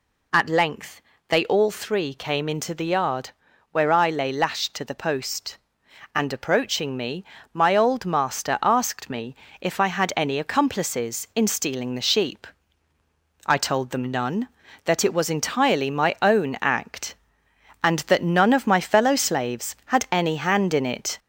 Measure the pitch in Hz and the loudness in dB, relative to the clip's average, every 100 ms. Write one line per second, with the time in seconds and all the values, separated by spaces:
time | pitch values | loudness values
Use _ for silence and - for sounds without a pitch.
0 | _ _ _ 170 156 165 165 - - - | _ _ _ 0 2 2 2 -2 -16 -20
1 | _ _ _ 165 - 196 214 - - 208 | _ _ _ 0 2 2 2 0 -4 -4
2 | 147 131 151 147 151 156 - 165 165 180 | -4 -8 -4 -4 -2 -4 -6 -6 -2 0
3 | 175 131 - _ _ _ _ 160 151 170 | 0 -4 -8 _ _ _ _ 0 4 4
4 | 170 151 135 135 160 - - - 143 - | 4 0 -4 0 -2 -2 -8 -8 -10 -4
5 | 165 139 - - - - _ _ _ - | -4 -4 -4 -8 -10 -18 _ _ _ -20
6 | - 151 143 127 - 196 254 - 147 127 | -6 -4 -2 -4 0 0 0 -4 -4 -6
7 | 120 160 - - - 165 165 202 226 262 | -6 -8 -12 -20 -14 0 4 4 4 0
8 | 185 156 135 - - 135 190 240 240 - | 0 0 0 -4 -4 0 2 2 0 -8
9 | - 123 117 - - - 185 - 190 180 | -10 -10 -10 -14 -20 -8 -6 -2 -2 0
10 | 185 - 147 139 151 - 285 - 170 127 | -2 0 -2 -2 -2 0 0 0 -4 -4
11 | 117 117 - - 214 - 151 131 123 123 | -6 -8 -6 0 0 0 -2 -2 -4 -2
12 | - 214 156 - - _ _ _ _ _ | 0 2 0 -4 -20 _ _ _ _ _
13 | _ _ _ _ - 143 - 135 127 131 | _ _ _ _ 0 0 2 -2 -2 -6
14 | 127 127 123 190 247 _ - - - 170 | -4 -2 -2 -4 -6 _ -20 -8 -2 2
15 | 190 170 160 160 - 247 269 160 135 147 | 2 0 -2 -2 -2 0 2 2 0 0
16 | 160 - 196 220 143 131 139 120 - - | 0 2 4 4 0 -2 -2 -2 -4 -14
17 | - - _ _ _ _ _ - 170 165 | -14 -14 _ _ _ _ _ -2 0 0
18 | - 185 175 175 202 262 220 185 - 208 | 2 2 4 4 6 4 4 2 4 4
19 | 247 277 - 151 123 120 - - - 254 | 4 2 0 0 -2 -4 -8 -12 -2 0
20 | - 180 170 156 165 202 190 151 131 120 | 2 0 0 0 0 2 2 2 0 -4
21 | - - | -8 -10